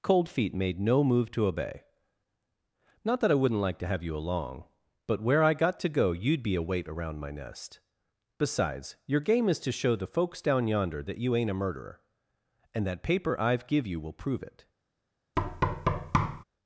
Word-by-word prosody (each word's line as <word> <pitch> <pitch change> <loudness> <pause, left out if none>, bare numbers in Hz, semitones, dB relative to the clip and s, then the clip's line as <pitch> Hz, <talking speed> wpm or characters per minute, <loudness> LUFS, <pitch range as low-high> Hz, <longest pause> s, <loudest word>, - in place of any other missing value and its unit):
Cold 180 -3 +4
Feet 120 - -1
made 95 -1 -1
no 120 +8 +5
move 120 -4 +3
to 115 -2 +1
obey. 95 - -3 1.2
"Not 245 +3 +2
that - - +4
I 140 - +6
wouldn't 120 -6 +3
like 95 -4 -1
to 90 - -5
have 95 -2 -1
you 80 -2 -5
along, 80 -5 -4 0.4
but - - -1
where 135 +8 +5
I 155 0 +7
got 165 +4 +1
to 180 - 0
go, 145 - +3
you'd 130 - +1
be 105 -5 0
a 85 - 0
weight 90 0 -3
around 80 -1 -6
my 70 -1 -7
nest. 70 -4 -12 0.6
Besides, 65 0 -1
your 145 +2 +2
game 220 +9 +3
is 170 -5 +2
to 130 - -2
show 120 -1 +2
the 95 -3 -6
folks 175 +1 -1
down 130 -7 +2
yonder 95 -9 -1
that 70 - -8
you 120 0 +1
ain't 115 -3 +1
a 95 0 -3
murderer, 95 -2 -6 0.7
and 105 -3 -1
that 90 -2 -5
paper 175 -1 +1
I've 125 +3 +1
give 150 -2 +2
you 90 -4 -5
will 80 0 -10
prove - - -4
it. - - -16
110 Hz, 190 wpm, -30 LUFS, 90-145 Hz, 1.2 s, I